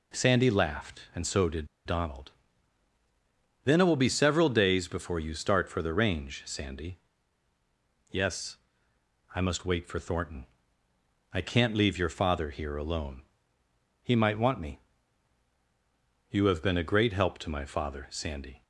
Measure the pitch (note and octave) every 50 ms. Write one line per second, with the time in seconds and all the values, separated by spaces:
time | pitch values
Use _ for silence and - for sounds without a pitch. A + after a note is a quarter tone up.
0 | _ _ - - - B2+ B2+ B2 B2+ B2+ G#2 G2 F2+ D#2 D2+ - - - - -
1 | - - - F#2+ D#2+ - - G2 F#2 E2 E2 E2 D2+ - _ _ _ - F2 E2+
2 | E2+ D#2+ C2+ C2 C#2 - _ _ _ _ _ _ _ _ _ _ _ _ _ _
3 | _ _ _ _ _ _ _ _ _ _ _ _ _ B2 D3+ E3+ F#3+ F3 D#3+ C3
4 | C3+ A2 - - C#3+ D3 D3 E3 E3+ D3+ A2+ A2 G2+ F#2 F#2+ F#2 F2 - - F2+
5 | - - F2 E2 D#2 D#2 D#2 - - - G2+ F#2 E2+ - - F2+ E2 D#2+ D#2+ F#2+
6 | A2+ G#2+ F2 D#2 C#2+ C#2 C#2 - - - - - D2 C2+ C2+ - D#2 F2 F2+ _
7 | _ _ _ _ _ _ _ _ _ _ _ _ _ _ _ _ _ _ _ _
8 | _ _ - F#2 F#2+ F#2 - - - - - _ _ _ _ _ _ _ _ _
9 | _ _ _ _ _ _ - F2+ F#2 F#2 F2+ - - F2+ F2+ F2 E2+ - - E2+
10 | - - F2+ E2+ E2+ D#2+ D#2+ - B1+ _ _ _ _ _ _ _ _ _ _ _
11 | _ _ _ _ _ _ - F#2+ E2+ - - A#2+ A#2+ A2+ G#2 G#2 G#2 G2+ F#2 F2+
12 | F2+ E2 - - G2+ F2+ F2+ F2+ E2 D2 D2 - D#2 D2 D2 D2 D2 D#2 E2+ D#2+
13 | D2 C#2 C2+ C2 - _ _ _ _ _ _ _ _ _ _ _ _ _ _ _
14 | _ - B2 A2+ A2 G#2+ G#2+ G#2+ A2+ B2+ C3 G2+ E2 D2 C#2 - _ _ _ _
15 | _ _ _ _ _ _ _ _ _ _ _ _ _ _ _ _ _ _ _ _
16 | _ _ _ _ _ _ - G2+ G2+ G2+ F#2 D#2+ - G2 F2 F2 E2+ - G2+ G#2
17 | A#2 A#2+ F#2 F#2 F#2+ F2 - - - E2 D#2 D2 C#2 - - E2+ D2+ C#2+ C2+ C#2
18 | C#2 - - - - E2+ D2 C#2+ C2+ C#2 C#2 - _